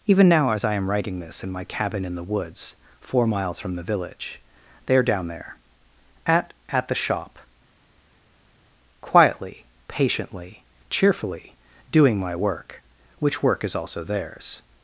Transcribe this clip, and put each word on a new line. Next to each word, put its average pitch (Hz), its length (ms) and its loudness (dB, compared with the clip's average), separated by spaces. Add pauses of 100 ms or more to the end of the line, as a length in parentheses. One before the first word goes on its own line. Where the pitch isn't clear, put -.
Even 190 200 8
now 156 240 4
as 107 140 -2
I 107 80 0
am 95 160 0
writing 101 300 -2
this 82 240 -10
in 95 80 -6
my 92 120 -8
cabin 98 420 -4
in 87 100 -6
the 87 80 -8
woods, 92 520 -6 (240)
four 120 280 0
miles 98 320 -2
from 92 160 -6
the 87 80 -8
village, 92 580 -6 (460)
they 131 80 2
are 127 80 4
down 98 240 0
there 82 300 -12 (680)
at 170 280 0 (160)
at 127 200 -2
the 131 60 -2
Shop, - 440 -4 (1600)
quietly, - 640 4 (220)
patiently, 101 800 -4 (260)
cheerfully - 680 0 (340)
doing 131 280 6
my 90 160 -4
work 92 480 -4 (360)
which 147 240 -2
work 117 220 0
is 92 100 -4
also 85 280 -6
theirs. 85 580 -6 (240)